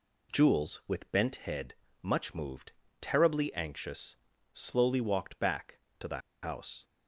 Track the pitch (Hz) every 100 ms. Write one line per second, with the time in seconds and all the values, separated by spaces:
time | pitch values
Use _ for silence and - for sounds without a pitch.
0 | _ _ _ - 147 82 78 - - 92
1 | - 95 117 - - 71 67 - _ _
2 | 92 143 - 85 71 67 - _ _ _
3 | - 143 165 147 147 85 80 71 73 71
4 | - - _ _ _ - - 123 123 131
5 | 110 95 - - 95 76 - - _ _
6 | 82 69 - _ 85 69 - - - _